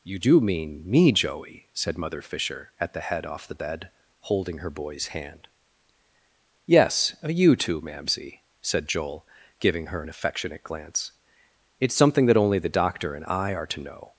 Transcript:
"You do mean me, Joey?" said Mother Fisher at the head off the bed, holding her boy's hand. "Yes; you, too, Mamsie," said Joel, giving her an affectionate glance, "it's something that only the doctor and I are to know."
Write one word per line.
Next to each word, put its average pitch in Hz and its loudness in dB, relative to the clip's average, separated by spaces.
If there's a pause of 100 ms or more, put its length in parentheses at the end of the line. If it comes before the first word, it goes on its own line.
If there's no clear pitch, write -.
"You 95 -8
do 139 6
mean 80 -2
me, 143 6
Joey?" - -4
said - -4
Mother 78 -6
Fisher 69 -8
at 85 -4
the 80 -8
head 80 -6
off 78 -10
the 80 -12
bed, 78 -8 (300)
holding 90 -4
her 80 -8
boy's 73 -10
hand. - -12 (1160)
"Yes; - 6
you, 165 6
too, 80 -2
Mamsie," 73 -8 (180)
said 78 -2
Joel, 76 -6 (320)
giving 82 0
her 80 -8
an 76 -10
affectionate 78 -6
glance, 80 -10 (680)
"it's 127 0
something 143 6
that 113 6
only 101 4
the 82 -2
doctor 87 -2
and 76 -12
I 98 -2
are 80 -6
to - -10
know." 69 -14